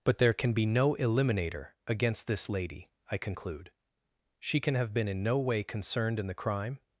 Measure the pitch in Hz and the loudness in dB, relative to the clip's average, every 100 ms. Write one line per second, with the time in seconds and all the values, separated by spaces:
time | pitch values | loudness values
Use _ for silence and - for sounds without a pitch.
0 | - 120 120 110 123 110 110 113 143 - | 2 4 4 4 0 2 2 4 2 2
1 | 123 117 135 101 85 73 67 _ - 110 | 2 2 2 2 -2 -6 -12 _ -4 0
2 | 117 110 - 104 - 98 90 85 - _ | 0 0 -2 -2 0 -2 -4 -8 -18 _
3 | - 101 - 92 92 78 92 _ _ _ | -8 -6 -4 -6 -8 -8 -12 _ _ _
4 | _ _ _ _ - 147 151 131 117 110 | _ _ _ _ -2 0 0 0 0 0
5 | 104 95 104 135 127 110 104 107 - 123 | 0 0 0 0 2 0 -2 -4 -2 0
6 | 110 107 95 90 110 101 107 139 _ _ | 0 0 -2 -2 -2 -2 -4 -8 _ _